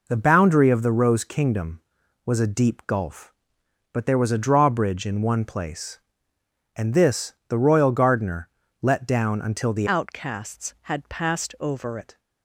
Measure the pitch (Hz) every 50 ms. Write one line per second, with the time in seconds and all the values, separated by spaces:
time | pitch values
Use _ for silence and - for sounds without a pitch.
0 | _ _ 123 117 104 151 160 180 196 196 156 151 139 131 123 113 113 120 113 117
1 | 123 120 117 110 - _ - 151 147 135 110 98 82 82 82 - _ _ _ _
2 | _ _ _ _ _ - 123 113 117 107 98 - 123 117 - - _ - 104 98
3 | 90 76 - - - _ _ _ _ _ _ _ _ _ _ _ _ _ _ 120
4 | 113 - 135 127 123 110 117 107 110 135 139 143 147 143 120 117 107 98 92 92
5 | - 104 101 101 107 113 117 113 110 - - 101 87 80 78 - - - - _
6 | _ _ _ _ _ _ _ _ _ _ _ _ _ _ _ - 110 113 120 175
7 | 180 143 117 - - - _ _ _ _ 120 117 127 147 156 156 147 135 123 123
8 | 127 127 127 113 110 95 85 85 85 _ _ _ _ _ _ _ - 127 135 -
9 | 123 - 127 120 113 107 107 107 - 110 107 - - 117 104 107 104 98 190 165
10 | - - - - - 139 113 101 107 - - _ - - _ _ _ - 156 143
11 | - _ - - 170 165 165 165 - - - _ 151 147 139 127 - 120 117 110
12 | - - _ _ _ _ _ _